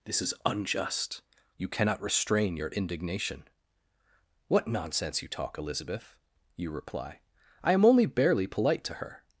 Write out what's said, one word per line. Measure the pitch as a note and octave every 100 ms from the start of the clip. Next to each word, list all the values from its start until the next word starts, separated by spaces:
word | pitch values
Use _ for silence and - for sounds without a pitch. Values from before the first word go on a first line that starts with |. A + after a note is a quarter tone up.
This | - -
is | F#2 -
unjust. | - G#2 G2 F#2+ - - - - _ _ _ _
You | F2+
cannot | - G2+ E2+
restrain | G2+ - - G#2+ G#2 E2
your | D#2
indignation. | - F2+ E2+ E2+ F#2+ - D2 - _ _ _ _ _ _ _ _ _ _
"What | G3 -
nonsense | A2+ D#2+ - D#2+ -
you | E2
talk, | - D2 -
Elizabeth," | D2+ D2 D#2 G#2+ - _ _ _ _
you | - E2+
reply; | D2+ - D2+ C#2 - _ _ _ _
"I | -
am | F#3+
only | G#3+ B3+
barely | G#3 - D3+ B2 F#2+
polite | - A#2+ -
to | -
her." | - - - _ _